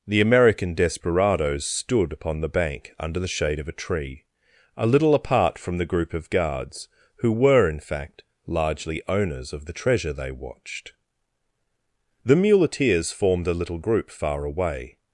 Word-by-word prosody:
The 105 +1 +3
American 110 -5 +5
desperadoes 85 -4 +1
stood - - 0
upon 80 -1 -6
the 80 - -3
bank - - -3
under 80 +3 -5
the 95 - -4
shade 75 -3 -2
of 75 - -9
a - - -8
tree, 65 -2 -7 0.5
a 110 - -1
little 145 +5 +5
apart 140 - +2
from 90 -1 -6
the 90 - -1
group 85 -1 -3
of 80 -2 -7
guards, - - -3 0.3
who 120 - +1
were 130 +1 +5
in 75 -1 -7
fact 75 -1 -9 0.2
largely 80 0 -3
owners 90 -10 -3
of 75 0 -10
the - - -11
treasure - - 0
they 65 0 -8
watched. 65 - -12 1.3
The 135 +4 +6
muleteers 155 - +3
formed 90 -1 0
a 90 - +1
little 85 0 -5
group 80 - -1
far 75 -1 -5
away. 75 0 -5
85 Hz, 160 wpm, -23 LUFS, 75-105 Hz, 1.3 s, The